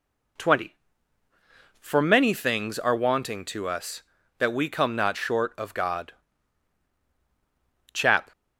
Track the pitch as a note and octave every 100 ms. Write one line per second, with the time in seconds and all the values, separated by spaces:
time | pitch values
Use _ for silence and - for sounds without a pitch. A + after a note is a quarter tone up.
0 | _ _ _ - E3+ C#3+ - _ _ _
1 | _ _ _ _ _ - _ _ - D3
2 | D3+ A#3 B3+ F3+ B2+ A2 G#2+ G#2+ A#2+ A#2
3 | B2 C3 B2+ G2+ F#2 A2 F#2 F2 - -
4 | _ _ _ _ A#2+ A#2+ D#3 - C3 A2+
5 | G2+ G2+ - A2+ A#2 - G#2+ - F2+ F2
6 | E2+ _ _ _ _ _ _ _ _ _
7 | _ _ _ _ _ _ _ _ _ -
8 | C3 G2+ - _ _